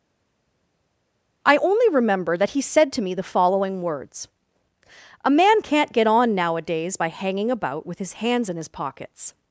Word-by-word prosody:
I 285 +1 +7
only 400 +11 +3
remember 195 - +1
that 200 +3 0
he 280 -1 -2
said 310 +2 +3
to 250 - -3
me 185 -2 -4
the 190 - -5
following 190 +1 0
words: 170 -5 -8 1.0
"A - - +2
man 400 +9 +5
can't 295 -2 +1
get 225 -2 +2
on 225 +1 +4
nowadays 170 0 -3
by 165 -2 -2
hanging 195 +6 -4
about 170 - -5
with 175 0 -12
his 190 -4 -8
hands 240 -1 -2
in 175 - -7
his 160 -2 -9
pockets." - - -11
200 Hz, 165 wpm, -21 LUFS, 175-265 Hz, 1.0 s, I